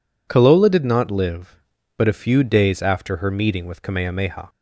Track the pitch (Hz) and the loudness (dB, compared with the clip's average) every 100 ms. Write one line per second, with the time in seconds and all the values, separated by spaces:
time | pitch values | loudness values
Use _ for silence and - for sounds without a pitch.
0 | _ _ _ 127 123 170 208 185 131 117 | _ _ _ 4 6 6 4 2 0 -2
1 | 123 98 90 85 87 _ _ _ _ - | -2 -4 -4 -6 -16 _ _ _ _ 0
2 | 107 98 117 131 123 107 98 92 95 95 | 0 0 0 0 2 2 2 0 -2 -4
3 | - 90 98 98 107 95 87 85 - 92 | -4 -6 -4 -2 -4 -4 -10 -12 -6 -4
4 | 90 90 95 - 82 _ | -4 -4 -6 -8 -18 _